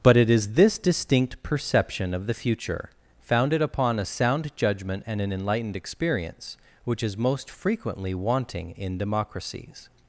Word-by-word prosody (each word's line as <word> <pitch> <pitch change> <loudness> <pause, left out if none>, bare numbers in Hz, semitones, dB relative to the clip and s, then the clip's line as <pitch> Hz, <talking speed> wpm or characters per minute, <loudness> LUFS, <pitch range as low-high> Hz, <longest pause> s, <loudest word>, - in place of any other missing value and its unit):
But 125 -1 +10
it 120 -1 +7
is 110 -2 +3
this 205 - +7
distinct 130 -7 +2
perception 140 -10 0
of 90 +2 -5
the 120 - 0
future, 115 0 -3 0.3
founded 135 - +3
upon 125 -6 +1
a 100 - -2
sound 135 - 0
judgment 95 -1 -1
and 110 -2 -4
an 100 -1 -2
enlightened 105 +2 -2
experience, 95 - -4 0.3
which 120 -1 -2
is 105 -3 -2
most 130 +3 -1
frequently 185 - -3
wanting 95 -3 -2
in 95 -2 -5
democracies. 105 +1 -5
115 Hz, 150 wpm, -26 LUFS, 100-130 Hz, 0.3 s, But